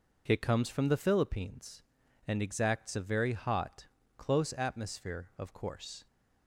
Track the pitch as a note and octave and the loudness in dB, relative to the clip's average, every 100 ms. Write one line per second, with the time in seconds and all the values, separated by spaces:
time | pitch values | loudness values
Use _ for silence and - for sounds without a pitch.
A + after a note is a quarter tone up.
0 | _ _ - A2 - A#2 A#2+ - C#3 D3 | _ _ 2 2 4 2 2 0 2 2
1 | F#3 G3 D3 G#2 F2+ - - - _ _ | 4 4 2 -2 -6 -10 -16 -18 _ _
2 | _ _ - G#2+ G2+ - A2 A2 - G#2+ | _ _ -2 -2 0 2 2 2 -2 -6
3 | F#2 A2 A#2+ A2 - G#2 F2 - - _ | 0 0 2 0 0 0 0 -10 -20 _
4 | _ - - C#3+ D#3 - B2+ - G#2 - | _ -10 2 2 2 -2 -4 -4 -8 -6
5 | F#2 E2+ F2+ - G2 - G2+ - - - | -8 -8 -10 -10 -10 -6 -8 -8 -12 -14
6 | - _ _ _ | -18 _ _ _